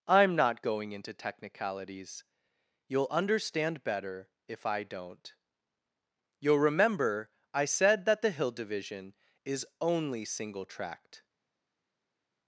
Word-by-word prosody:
I'm 190 0 +8
not 120 -7 +3
going 105 -1 -3
into 100 -1 -10
technicalities. 95 -1 -8 0.6
You'll 135 0 0
understand 165 -4 0
better 95 -1 -5 0.2
if - - -12
I 105 0 -1
don't. 90 -3 -13 1.1
You'll 145 0 +5
remember 150 - +3 0.2
I 140 +1 +2
said 190 +6 +5
that 215 -1 +4
the 225 - +3
Hill 135 -7 -1
Division 100 -4 -8 0.3
is 135 -1 -4
only 155 -9 0
single 105 -3 -6
tracked. - - -11
130 Hz, 110 wpm, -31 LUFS, 100-165 Hz, 1.1 s, I'm